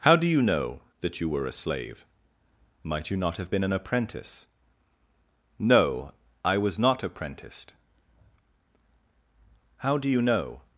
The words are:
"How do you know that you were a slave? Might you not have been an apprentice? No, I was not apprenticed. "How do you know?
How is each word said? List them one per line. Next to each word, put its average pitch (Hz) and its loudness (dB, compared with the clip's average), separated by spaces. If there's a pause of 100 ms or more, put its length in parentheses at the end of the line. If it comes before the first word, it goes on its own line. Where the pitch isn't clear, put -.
"How 160 8
do 165 0
you 165 2
know 73 0 (200)
that 85 -6
you 82 -2
were 71 -2
a 64 -4
slave? 62 -8 (760)
Might 78 -6
you 98 -2
not 90 -2
have 90 -6
been 95 0
an 95 0
apprentice? - -6 (1120)
No, 78 4 (320)
I 95 2
was 101 0
not 123 2
apprenticed. - -10 (2000)
"How 139 0
do 139 -2
you 127 4
know? 82 0 (160)